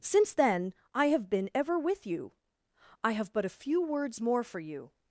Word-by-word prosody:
"Since 410 +1 +4
then 190 -11 +3 0.2
I 285 +4 +4
have 290 -10 +2
been 195 -1 0
ever 335 +6 +1
with 380 +5 -1
you. 340 +2 -6 0.7
"I 225 +1 +3
have 215 -4 -4
but 210 -2 0
a - - -2
few 310 - -1
words 285 -7 -3
more 240 +1 +2
for 210 -5 -10
you. 155 -3 -11
245 Hz, 200 wpm, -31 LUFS, 205-320 Hz, 0.7 s, Since